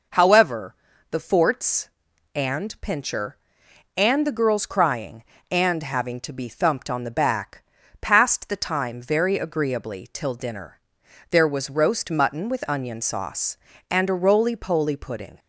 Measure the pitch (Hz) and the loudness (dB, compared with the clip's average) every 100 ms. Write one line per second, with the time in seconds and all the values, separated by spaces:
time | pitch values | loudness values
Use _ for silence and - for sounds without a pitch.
0 | _ - 185 214 170 117 95 _ _ _ | _ 4 8 8 6 0 -8 _ _ _
1 | _ 160 - 185 170 - - - - _ | _ -6 0 4 4 2 -4 -6 -8 _
2 | _ _ _ 147 131 139 208 - - 151 | _ _ _ -4 -4 -4 -6 -8 -6 -6
3 | - 113 104 - _ _ _ _ _ - | -4 -6 -6 -10 _ _ _ _ _ -2
4 | 208 285 294 226 226 208 - - 165 120 | 0 2 0 0 0 0 -2 2 2 2
5 | 92 113 _ _ _ 180 185 170 135 135 | -6 -14 _ _ _ 0 0 0 -2 -4
6 | 123 123 - 131 120 - 175 135 - 123 | -4 -6 -8 -8 -10 0 0 0 -4 -6
7 | 117 117 143 110 - - _ _ _ - | -4 0 0 0 -6 -18 _ _ _ -12
8 | - 214 240 - - 196 - 156 123 120 | 2 4 4 -2 -6 -8 -4 -4 -4 -8
9 | 120 156 185 196 156 156 139 123 113 98 | -2 0 2 0 -2 -2 -2 -2 -4 -10
10 | 104 - 147 120 123 104 85 _ _ _ | -10 -6 -6 -4 -6 -8 -12 _ _ _
11 | _ - _ 170 160 139 131 139 156 226 | _ -20 _ 4 4 2 -2 2 2 2
12 | - 156 139 147 220 254 - 143 123 113 | -2 2 2 0 -4 -4 -4 -4 -4 -6
13 | - 104 90 - - - _ - _ 185 | -6 -4 -6 -6 -8 -10 _ -20 _ -2
14 | 190 185 185 214 233 226 - 165 151 139 | 0 2 4 4 2 -2 -2 0 0 -4
15 | - 113 98 - | -6 -8 -10 -16